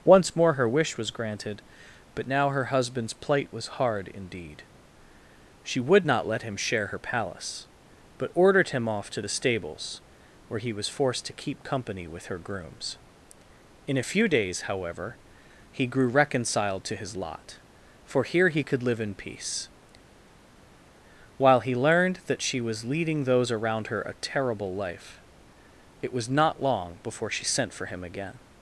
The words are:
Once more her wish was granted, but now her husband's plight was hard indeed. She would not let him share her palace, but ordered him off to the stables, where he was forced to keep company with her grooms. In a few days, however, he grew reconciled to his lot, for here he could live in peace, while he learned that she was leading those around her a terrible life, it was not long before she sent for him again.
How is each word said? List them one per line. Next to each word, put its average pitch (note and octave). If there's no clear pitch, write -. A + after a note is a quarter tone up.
Once F3+
more E3
her B2+
wish D3
was A2
granted, G#2+
but A2+
now C#3
her C#3
husband's B2+
plight -
was -
hard G#2+
indeed. F2+
She -
would E3+
not A2+
let A2
him A2
share G#2
her G2
palace, -
but C3
ordered F#3
him A#2
off G#2+
to A#2+
the G2+
stables, F#2
where A#2
he A#2
was G#2
forced -
to -
keep -
company G2+
with E2
her G2
grooms. E2+
In C3+
a B2
few G#3
days, G#2+
however, F2+
he C3
grew B2+
reconciled A#2
to A2
his G2+
lot, E2+
for B2+
here F3+
he D3
could B2+
live A#2+
in G#2
peace, -
while C3
he B2
learned F3
that -
she -
was A2+
leading D#3
those B2
around A2
her G#2
a -
terrible G#2+
life, F#2
it B2+
was A#2
not D3
long F#2
before A2
she -
sent A2
for -
him F2+
again. G2